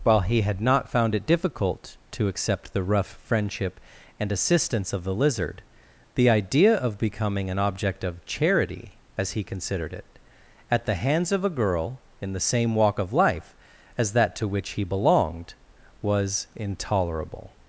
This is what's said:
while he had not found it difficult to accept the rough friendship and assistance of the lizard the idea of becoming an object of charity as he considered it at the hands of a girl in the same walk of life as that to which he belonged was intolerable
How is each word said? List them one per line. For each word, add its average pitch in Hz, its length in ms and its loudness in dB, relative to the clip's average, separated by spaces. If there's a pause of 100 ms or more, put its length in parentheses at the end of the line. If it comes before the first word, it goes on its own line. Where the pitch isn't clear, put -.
while 110 180 6
he 110 200 2
had 101 200 0
not 127 300 2
found 113 220 2
it 101 140 -2
difficult - 680 0 (160)
to 107 160 0
accept - 460 -2
the 98 80 0
rough 95 460 -2
friendship 104 520 -2 (400)
and 101 120 -2
assistance 107 640 0
of 92 100 -4
the 95 100 -2
lizard 107 480 -2 (540)
the 123 140 4
idea 127 440 4
of 120 240 -2
becoming 101 540 -2
an 95 80 -2
object 98 440 -2
of 85 220 -6
charity 147 680 -2 (220)
as 101 160 -2
he 104 120 -4
considered 90 500 -4
it - 240 -16 (540)
at 120 160 0
the 104 80 0
hands 143 360 0
of 190 140 0
a 180 100 -2
girl 101 440 0 (200)
in 98 140 -6
the 95 60 -4
same 117 340 0
walk 107 240 4
of 95 160 -2
life 131 400 0 (440)
as 107 160 0
that 113 220 2
to 107 120 -2
which 98 240 -2
he 101 140 -2
belonged 98 680 0 (480)
was 101 540 -2
intolerable 90 1000 -4 (100)